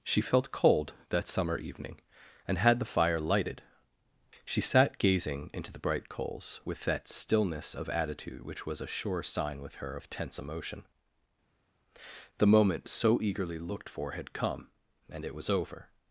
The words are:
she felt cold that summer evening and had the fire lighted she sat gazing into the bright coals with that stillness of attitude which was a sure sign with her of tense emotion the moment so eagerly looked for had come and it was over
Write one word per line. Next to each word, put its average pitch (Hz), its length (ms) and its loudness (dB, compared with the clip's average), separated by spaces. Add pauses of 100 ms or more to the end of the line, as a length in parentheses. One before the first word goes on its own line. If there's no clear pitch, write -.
she - 180 2
felt 127 300 2
cold 85 420 4 (160)
that 87 180 0
summer 82 300 0
evening - 440 -10 (460)
and 95 100 2
had 120 220 6
the 113 60 -2
fire 85 340 2
lighted 90 420 0 (840)
she - 160 -2
sat - 360 4
gazing 78 560 2
into 87 180 -6
the 82 80 -12
bright 80 300 -2
coals - 560 -6
with - 200 -6
that - 220 -2
stillness 95 680 0
of 80 140 -6
attitude 76 520 -4
which - 240 -10
was 78 160 -4
a 76 60 -6
sure 92 360 -4
sign 73 380 -4
with 69 140 -10
her 69 200 -8
of - 140 -10
tense - 300 -6
emotion 76 460 -8 (1500)
the 104 80 6
moment 101 420 6
so 113 320 4
eagerly 92 380 -2
looked 85 300 -8
for 71 240 -6
had 80 200 -10
come - 360 -4 (400)
and 80 160 -8
it 76 100 -6
was - 160 -4
over 87 400 -2 (200)